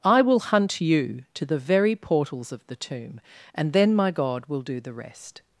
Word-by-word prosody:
I 255 +3 +7
will 255 -2 +4
hunt 205 -3 +1
you 140 -7 0
to - - -6
the 155 0 -2
very 195 +10 +2
portals 145 - -3
of 125 -5 -13
the 125 - -13
tomb, 120 -2 -11 0.3
and 155 0 -3
then 200 +4 +5
my 195 -2 +3
God 135 -7 -3
will 140 -3 -6
do 125 -2 -8
the 125 - -13
rest. 120 +1 -16
150 Hz, 205 wpm, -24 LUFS, 125-195 Hz, 0.3 s, I